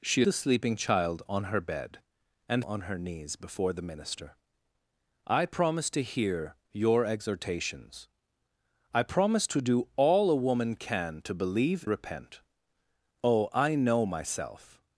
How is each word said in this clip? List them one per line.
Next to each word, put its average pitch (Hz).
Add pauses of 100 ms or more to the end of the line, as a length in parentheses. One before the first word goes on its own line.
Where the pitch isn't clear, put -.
She -
the 104
sleeping 117
child 85
on 98
her 101
bed, 76 (500)
and 120
on 104
her 92
knees 85
before -
the 87
Minister: - (920)
"I 147
promise 165
to 143
hear 92 (160)
your 113
exhortations 90 (800)
I 120
promise 208
to 135
do 123
all 180
a 147
woman 123
can 85
to -
believe 110
repent. - (800)
Oh, 113
I 151
know 117
myself! - (160)